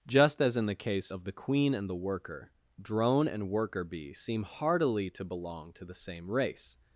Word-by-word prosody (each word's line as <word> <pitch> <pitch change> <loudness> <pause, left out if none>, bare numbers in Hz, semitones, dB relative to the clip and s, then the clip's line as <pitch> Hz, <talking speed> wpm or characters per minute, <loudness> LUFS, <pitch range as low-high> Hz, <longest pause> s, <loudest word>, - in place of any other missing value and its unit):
Just 145 +4 +7
as 125 -1 +4
in 115 - +2
the 100 -1 -1
case 100 -4 -2
of 95 -2 -7
the 95 - -6
queen 140 +4 +2
and 100 -5 -4
the 90 - -4
worker, 95 +1 -6 0.3
drone 115 +8 +3
and 105 -7 -4
worker 105 -2 -1
bee 80 -5 -10
seem 110 -2 -3
heartily 130 - +1
to 95 - -9
belong 85 -2 -9
to 95 - -15
the 90 +1 -14
same 90 0 -9
race. 125 - -1
100 Hz, 200 wpm, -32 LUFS, 90-125 Hz, 0.3 s, Just